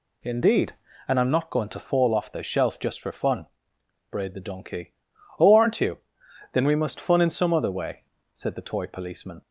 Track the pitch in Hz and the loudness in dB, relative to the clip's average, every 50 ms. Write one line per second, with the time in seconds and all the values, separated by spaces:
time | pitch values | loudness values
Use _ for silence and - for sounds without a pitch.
0 | _ _ _ _ _ 120 120 120 120 190 240 202 113 - - _ _ _ - - | _ _ _ _ _ -6 -4 2 2 4 4 4 0 -2 -6 _ _ _ -20 -16
1 | - - 135 127 127 127 143 165 - - - 127 107 101 - - - - - 131 | -4 -2 0 0 2 2 0 -2 -2 -2 -2 -2 -2 -2 -8 -12 -6 -2 0 2
2 | 127 117 110 107 - - - - - - - 139 131 113 - - - 117 - - | 2 2 2 0 -2 -4 -10 -8 -6 -2 0 0 0 0 0 -4 -6 -6 -6 -6
3 | - 95 - - - 139 127 95 82 _ _ _ _ _ _ _ _ _ _ _ | -10 -10 -8 -2 -2 -2 -2 -2 -6 _ _ _ _ _ _ _ _ _ _ _
4 | _ _ - 104 98 95 92 101 95 104 95 92 87 - - 87 87 _ _ _ | _ _ -6 -6 -6 -6 -8 -10 -10 -10 -10 -10 -10 -10 -10 -10 -10 _ _ _
5 | _ _ _ _ - - - - 160 196 214 220 226 226 220 - 120 92 82 - | _ _ _ _ -20 -20 2 4 6 8 8 8 6 2 0 0 -2 -2 -2 -6
6 | _ _ _ _ _ - - - - _ - 127 131 143 151 151 156 147 - - | _ _ _ _ _ -20 -20 -20 -20 _ 0 2 2 4 2 2 0 -2 -4 -8
7 | - - 175 175 175 165 - - 185 175 170 156 127 - 92 92 82 80 85 _ | 0 2 4 4 4 2 2 0 0 2 2 2 0 0 -2 -2 -4 -6 -8 _
8 | _ _ _ _ _ _ _ - - 110 90 - 90 - - 101 90 85 - - | _ _ _ _ _ _ _ -6 -6 -6 -6 -6 -10 -6 -6 -6 -6 -6 -8 -8
9 | 92 90 87 - - 92 85 85 _ _ | -8 -8 -8 -10 -12 -12 -14 -14 _ _